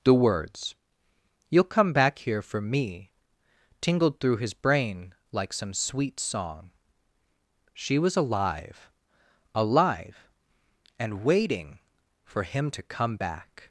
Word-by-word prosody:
The 130 Hz, -1 st, +9 dB
words, 110 Hz, -10 st, +1 dB, 0.8 s
"You'll 180 Hz, +3 st, +5 dB
come 205 Hz, -6 st, +5 dB
back 135 Hz, -1 st, +5 dB
here 110 Hz, -3 st, -3 dB
for 105 Hz, +3 st, -5 dB
me," 105 Hz, -5 st, -3 dB, 0.7 s
tingled 165 Hz, -4 st, +2 dB
through 125 Hz, -3 st, +2 dB
his 115 Hz, -5 st, -5 dB
brain 105 Hz, -11 st, +1 dB, 0.2 s
like 95 Hz, 0 st, -4 dB
some 100 Hz, -3 st, -6 dB
sweet 135 Hz, +7 st, -2 dB
song. 90 Hz, -4 st, -5 dB, 1.0 s
She 140 Hz, +1 st, 0 dB
was 185 Hz, +3 st, +2 dB
alive 110 Hz, -, -2 dB, 0.6 s
alive 110 Hz, 0 st, +2 dB, 0.7 s
and 110 Hz, -2 st, -6 dB
waiting 150 Hz, -, +1 dB, 0.4 s
for -, -, -4 dB
him 140 Hz, +2 st, -3 dB
to 155 Hz, -, -8 dB
come 115 Hz, -1 st, -3 dB
back. -, -, -8 dB
120 Hz, 120 wpm, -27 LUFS, 100-140 Hz, 1.0 s, The